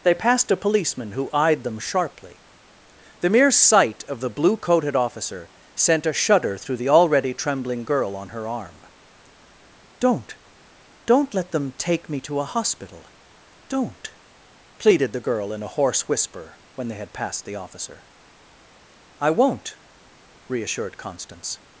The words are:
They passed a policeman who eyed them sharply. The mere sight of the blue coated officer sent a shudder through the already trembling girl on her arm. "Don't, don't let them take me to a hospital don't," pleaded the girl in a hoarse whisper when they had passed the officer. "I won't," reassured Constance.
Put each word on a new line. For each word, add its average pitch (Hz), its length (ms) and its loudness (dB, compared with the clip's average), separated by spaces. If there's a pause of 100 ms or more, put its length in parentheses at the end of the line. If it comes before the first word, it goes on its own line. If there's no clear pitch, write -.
They 175 100 4
passed 233 360 2
a 190 80 4
policeman 185 540 -2
who 127 220 -4
eyed 147 300 2
them 113 140 -6
sharply. 110 640 -6 (800)
The 175 80 2
mere 254 220 6
sight 170 560 4
of 131 120 -6
the 120 120 -4
blue 170 260 2
coated 151 380 2
officer 107 540 -4 (260)
sent 160 320 2
a 151 60 0
shudder 123 440 2
through 127 200 -4
the 120 120 -2
already 143 440 6
trembling 127 520 -4
girl 120 300 -2
on 98 140 -10
her 110 180 -8
arm. 110 400 -10 (1120)
"Don't, 214 380 0 (680)
don't 269 280 4
let 180 180 -4
them 143 220 -2
take - 360 -4
me 147 120 -6
to 143 180 -6
a 143 120 -6
hospital 95 560 -6 (600)
don't," 233 460 -6 (640)
pleaded 139 340 4
the 123 80 -4
girl 107 320 -2
in 107 100 -8
a 101 100 -8
hoarse 135 340 0
whisper 92 500 -4 (180)
when 120 140 -6
they 110 60 -8
had 101 180 -12
passed 110 320 -8
the 101 100 -10
officer. 90 520 -14 (1120)
"I 147 80 2
won't," 185 480 0 (720)
reassured 110 480 -6
Constance. - 640 -12 (200)